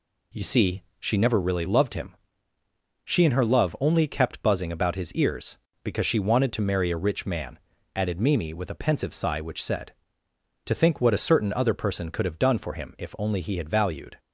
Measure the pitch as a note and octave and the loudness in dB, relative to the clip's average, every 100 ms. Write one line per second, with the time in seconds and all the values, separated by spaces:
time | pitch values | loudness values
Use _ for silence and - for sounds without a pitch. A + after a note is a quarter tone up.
0 | _ _ _ A2 - C3 F#2+ F2+ _ _ | _ _ _ -4 2 4 4 0 _ _
1 | - G2+ A#2 A2+ F2+ F2+ E2+ A2+ C#3+ F#2 | -2 2 2 2 2 -2 2 2 2 -4
2 | C2 _ _ _ _ _ _ _ _ _ | -8 _ _ _ _ _ _ _ _ _
3 | - - E3 B2 A2+ B2 F#2 - C#3+ E3 | -2 2 4 4 4 4 2 0 2 2
4 | D#3 - C3 - A2 F#2+ E2+ E2+ F2+ F#2 | 0 0 0 2 0 2 0 -2 -2 0
5 | F2 - C3 B1+ - - _ _ A2 G#2 | -4 0 -2 -2 -10 -12 _ _ -6 -4
6 | G2 A2+ G2 A#2+ C3+ - G2+ G2 F2+ E2+ | 0 0 2 2 0 -2 0 0 0 0
7 | G2 - - E2+ B1+ D2 _ _ _ - | -2 -2 -4 -6 -6 -14 _ _ _ -4
8 | F#2 F2 B2 C#3 D#2+ D#2+ F2 - - D#3 | -2 0 2 2 -2 -6 -8 -4 -2 0
9 | E2+ - E2+ D#2 D#2+ - - G2+ - _ | -2 -2 -2 -2 -6 -6 -4 -4 -6 _
10 | _ _ _ _ _ _ - A2+ E3 D#3 | _ _ _ _ _ _ -6 2 2 4
11 | A#2+ G#2 - E3 G2+ A2 A#2+ G2 G#2 - | 2 2 4 4 4 0 0 0 -2 -4
12 | E2 - F#2+ D#2+ C3 A#2+ - C#2+ C2 - | -6 -2 -4 0 0 0 -4 -8 -10 -10
13 | - - G#2+ G2+ E2 F2+ D#2+ G#2 G2+ D2+ | -12 -4 -2 -2 -2 -4 0 0 0 -2
14 | D#2+ - _ | -10 -18 _